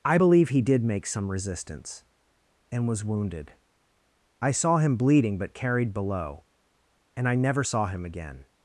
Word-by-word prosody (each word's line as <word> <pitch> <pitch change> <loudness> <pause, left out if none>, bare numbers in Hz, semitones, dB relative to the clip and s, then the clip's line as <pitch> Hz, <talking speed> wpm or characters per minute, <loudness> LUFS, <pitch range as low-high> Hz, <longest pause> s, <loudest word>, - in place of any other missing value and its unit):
I 160 - +4
believe 175 -4 +6
he 135 -1 +3
did 130 -1 +2
make 105 -4 -2
some 100 -3 -4
resistance, 95 -1 -8 0.7
and 120 -1 -2
was 110 -2 -3
wounded. 105 -8 -6 0.9
I 135 +3 +1
saw 165 +5 +3
him 155 -5 +2
bleeding 125 -5 +3
but - - -8
carried 125 -4 -2
below, 90 -7 -6 0.7
and 125 0 -2
I 125 - +2
never 140 +2 +1
saw 110 -4 -1
him 95 -2 -8
again." 80 -6 -13
115 Hz, 160 wpm, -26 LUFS, 95-130 Hz, 0.9 s, believe